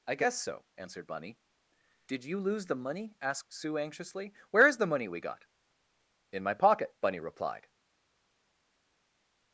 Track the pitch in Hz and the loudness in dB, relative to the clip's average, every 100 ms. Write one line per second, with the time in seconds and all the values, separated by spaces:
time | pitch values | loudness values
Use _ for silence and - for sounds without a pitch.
0 | - 139 247 247 - - _ - 92 92 | -6 0 0 0 -6 -8 _ -16 -12 -12
1 | 85 80 85 117 _ _ _ _ _ _ | -10 -10 -10 -16 _ _ _ _ _ _
2 | - 131 131 196 190 214 180 131 127 170 | -8 -6 -4 -2 0 -2 -2 -2 -2 -6
3 | 220 - 135 139 - - 156 151 151 - | -8 -6 -4 -4 -8 -8 -4 -2 -4 -8
4 | 180 190 202 - - 202 277 233 190 143 | -10 -10 -12 -16 2 8 8 6 2 2
5 | 110 85 80 57 - _ _ _ _ _ | 0 -4 -6 -10 -16 _ _ _ _ _
6 | _ _ _ 98 95 107 196 214 - _ | _ _ _ -2 -2 6 6 6 0 _
7 | 101 90 80 - 78 53 - _ _ _ | 0 0 -8 -4 -6 -6 -16 _ _ _
8 | _ _ _ _ _ _ _ _ _ _ | _ _ _ _ _ _ _ _ _ _
9 | _ _ _ _ _ | _ _ _ _ _